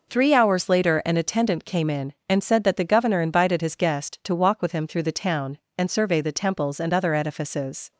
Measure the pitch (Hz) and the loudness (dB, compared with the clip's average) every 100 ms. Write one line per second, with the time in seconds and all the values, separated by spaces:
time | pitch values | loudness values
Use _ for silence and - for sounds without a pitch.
0 | _ 240 277 269 220 185 - 185 175 160 | _ 2 4 6 4 2 2 2 4 0
1 | - 165 165 220 226 165 - 180 156 143 | 0 0 0 0 0 0 -2 -2 -2 -2
2 | 139 - - 196 - 226 202 180 170 214 | -6 -10 -2 -2 2 2 2 0 2 2
3 | 233 190 165 175 180 170 160 - 170 143 | 2 0 2 2 2 0 -2 0 0 0
4 | - - - 175 185 214 175 165 156 170 | -6 -12 -4 2 2 2 -2 -2 -4 -2
5 | 160 - 190 156 135 143 _ - 180 - | -2 -2 -4 -2 -4 -10 _ -4 -2 0
6 | 214 160 151 147 196 196 143 143 165 175 | 0 0 0 -2 -4 -2 -4 -2 -2 0
7 | 180 151 151 - 147 147 135 131 - | 0 0 -2 -6 -6 -4 -6 -10 -16